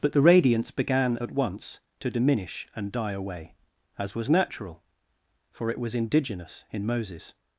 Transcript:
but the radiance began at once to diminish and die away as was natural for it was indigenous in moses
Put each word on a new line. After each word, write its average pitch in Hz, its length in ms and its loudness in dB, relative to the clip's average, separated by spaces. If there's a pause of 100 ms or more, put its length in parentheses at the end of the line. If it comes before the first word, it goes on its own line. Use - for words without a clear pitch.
but 147 120 0
the 143 80 6
radiance 139 500 6
began 131 480 0
at 120 120 -6
once 117 500 -4 (180)
to 127 100 -4
diminish 117 640 0
and 101 160 -6
die 110 200 -4
away 95 420 -8 (440)
as 101 180 -6
was 117 140 -2
natural 117 520 0 (720)
for 117 180 -2
it - 80 -2
was 117 160 -4
indigenous 113 800 -2
in 104 140 -4
moses 107 480 -4 (240)